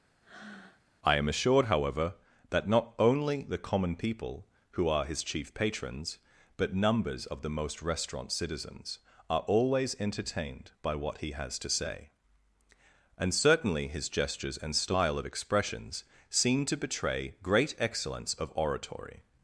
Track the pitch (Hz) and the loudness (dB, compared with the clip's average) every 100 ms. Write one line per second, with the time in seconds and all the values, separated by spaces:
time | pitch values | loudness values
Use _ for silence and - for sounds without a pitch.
0 | _ _ _ - - - - _ _ _ | _ _ _ -18 -16 -16 -20 _ _ _
1 | - 73 73 73 127 135 120 80 71 69 | 4 4 4 2 4 4 6 2 2 0
2 | 82 - _ _ _ 87 98 113 - - | -2 -4 _ _ _ 0 4 4 2 4
3 | 113 139 147 143 - 90 - 98 90 82 | 4 6 0 -2 -4 -6 0 2 2 0
4 | 110 110 64 71 - _ _ - 82 76 | -4 -4 -8 -10 -14 _ _ 0 2 2
5 | 71 78 - 78 69 - 107 - 65 64 | 0 -4 -4 -4 -6 -2 -2 -2 -8 -8
6 | 82 - _ _ _ - 92 95 107 110 | -10 -12 _ _ _ -2 0 4 4 4
7 | 80 64 - 71 78 78 76 - 80 80 | 0 -4 -6 -6 -4 -2 -4 -4 -2 -2
8 | - 67 65 - 82 78 - - - - | -4 -8 -6 -4 -4 -6 -8 -12 -14 -14
9 | _ - _ 80 - 104 127 131 131 - | _ -20 _ -2 4 4 4 2 -2 -2
10 | 104 101 101 - 73 64 - _ 80 73 | -4 -4 -6 -4 -6 -8 -18 _ -4 -2
11 | 73 - 76 71 65 - - - - 50 | -4 -4 -8 -6 -8 -8 -4 -2 -4 -8
12 | - _ _ _ _ _ _ _ _ _ | -16 _ _ _ _ _ _ _ _ _
13 | _ - 90 - 147 160 104 76 71 78 | _ -2 0 4 6 6 4 0 -2 -4
14 | - - 67 - 69 67 78 73 - 95 | -4 -2 -2 -2 -6 -6 -4 -2 0 2
15 | 82 71 67 - - 104 - - - - | 2 0 -4 -10 0 0 0 -8 -10 -12
16 | - - _ - 123 131 143 151 147 - | -14 -20 _ 2 4 4 2 -2 -2 -2
17 | 76 65 67 - 90 104 151 - 117 - | 0 0 -4 -6 4 4 4 0 -2 -2
18 | - 62 58 - 80 - 76 67 - - | -4 -6 -6 -4 -4 0 0 0 -6 -12
19 | 50 - _ _ | -14 -16 _ _